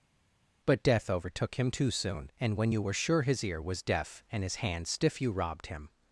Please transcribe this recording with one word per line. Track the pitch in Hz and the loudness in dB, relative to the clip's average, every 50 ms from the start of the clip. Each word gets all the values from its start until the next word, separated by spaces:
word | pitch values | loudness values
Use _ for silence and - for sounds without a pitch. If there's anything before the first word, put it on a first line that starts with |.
| _ _ _ _ _ _ _ _ _ _ _ _ _ | _ _ _ _ _ _ _ _ _ _ _ _ _
But | - 139 - _ | 2 2 4 _
death | 143 120 107 - - | 4 4 4 4 2
overtook | 95 90 - 90 - - 117 - - | 0 0 0 -4 -2 -2 -4 -2 0
him | - 123 127 | 0 0 0
too | - - 143 120 | 2 2 0 0
soon, | - - - 98 95 76 67 - _ _ | 2 0 -2 -2 -4 -4 -8 -12 _ _
and | 127 113 104 | 0 0 2
when | 98 113 117 | 2 2 2
you | 110 107 | 2 2
were | 98 98 101 | 0 0 -2
sure | - - - 165 165 | -2 0 2 2 2
his | 131 135 135 - - | 4 2 0 0 0
ear | 98 82 78 | -4 -4 -4
was | 78 87 92 - | -4 -4 -4 -2
deaf, | - - 98 82 76 - - - - _ | 0 0 0 0 0 -4 -10 -20 -14 _
and | - 107 | -4 -4
his | 95 92 - | -2 -2 -4
hand | - - 101 85 85 85 - | -2 -2 -2 -2 -2 -4 -6
stiff, | - - - 156 - - | -2 2 0 0 2 0
you | 135 120 | -2 -2
robbed | 95 92 87 85 80 - - - | 0 0 -2 -2 -4 -8 -10 -10
him." | 95 76 76 - _ _ _ _ | -10 -10 -12 -16 _ _ _ _